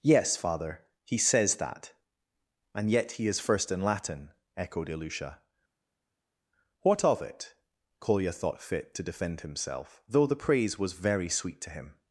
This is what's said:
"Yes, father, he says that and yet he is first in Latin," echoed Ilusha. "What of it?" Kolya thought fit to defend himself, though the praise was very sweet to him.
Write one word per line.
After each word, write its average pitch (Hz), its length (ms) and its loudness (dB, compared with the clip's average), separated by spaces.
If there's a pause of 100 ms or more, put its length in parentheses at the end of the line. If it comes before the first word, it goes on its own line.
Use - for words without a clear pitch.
"Yes, 143 340 6
father, 80 460 -4 (220)
he 117 160 -2
says 107 380 4
that - 360 -8 (800)
and 107 160 -2
yet 113 240 2
he 113 140 -2
is 101 120 0
first - 340 0
in 92 100 -2
Latin," 87 480 -2 (260)
echoed 87 320 -6
Ilusha. 80 520 -8 (1400)
"What 202 240 4
of 139 180 4
it?" - 320 -12 (460)
Kolya 95 320 2
thought - 280 -4
fit - 360 -6
to 90 80 -6
defend 85 380 -6
himself, 71 680 -10
though 143 180 4
the 139 160 -2
praise 120 380 2
was 92 140 0
very 92 360 0
sweet - 300 -4
to - 100 -12
him. 71 300 -14 (120)